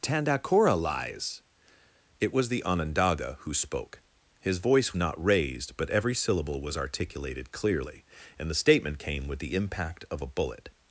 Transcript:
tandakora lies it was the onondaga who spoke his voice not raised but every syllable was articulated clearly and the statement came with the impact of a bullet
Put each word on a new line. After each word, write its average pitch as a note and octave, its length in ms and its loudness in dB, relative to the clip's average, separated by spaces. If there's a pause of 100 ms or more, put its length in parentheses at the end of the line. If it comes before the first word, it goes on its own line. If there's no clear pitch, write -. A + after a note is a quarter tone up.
tandakora D3+ 800 4
lies C2+ 600 -6 (760)
it G#2+ 140 0
was B2+ 160 2
the A#2+ 140 -2
onondaga D#2+ 800 0
who - 120 -6
spoke - 460 -4 (400)
his F#2+ 180 0
voice B2 400 4
not E2 260 -2
raised D#2 540 2
but - 140 -4
every A2+ 240 0
syllable D2+ 460 0
was D2 160 -6
articulated C#2 760 -6
clearly D2+ 520 -2 (320)
and D#2+ 140 -6
the D#2+ 40 -2
statement F#2 440 4
came C#2+ 300 -6
with C#2 100 -6
the D2+ 160 -6
impact F2+ 560 -4
of D2+ 100 -6
a C#2 60 -6
bullet C2+ 440 -4 (200)